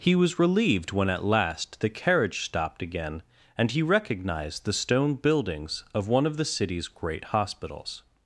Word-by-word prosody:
He 180 0 +5
was 180 -1 +3
relieved 175 - +3
when 95 -1 +1
at 90 -1 -3
last 100 -6 0
the - - +1
carriage - - +2
stopped 80 -2 -3
again 80 -3 -6 0.3
and 115 +1 +2
he 160 +8 +1
recognized 95 - -1
the 105 - -1
stone 125 +8 +2
buildings 125 - -1
of 105 -2 -2
one 130 +5 +4
of 155 -1 -1
the 155 - 0
city's 100 - -2
great - - -7
hospitals. - - -4
105 Hz, 165 wpm, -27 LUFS, -, 0.3 s, He